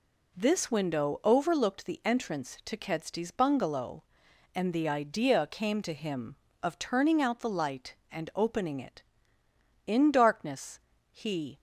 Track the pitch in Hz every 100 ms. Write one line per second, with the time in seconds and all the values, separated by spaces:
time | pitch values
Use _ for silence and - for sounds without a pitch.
0 | _ _ _ 180 233 370 - 214 185 156
1 | 147 - 214 254 294 311 214 - - -
2 | - 247 - 147 123 - - 214 - 160
3 | - - 170 - 269 285 170 139 113 78
4 | _ _ _ _ _ 185 185 165 156 147
5 | 147 208 262 208 147 - 214 214 190 143
6 | 151 135 113 - _ _ 170 - - 247
7 | 294 320 262 240 233 180 147 135 - -
8 | _ 165 160 - 226 233 170 139 - -
9 | _ _ _ _ _ _ _ _ - 226
10 | 294 269 226 - 156 139 - - _ _
11 | _ - 220 180 143 135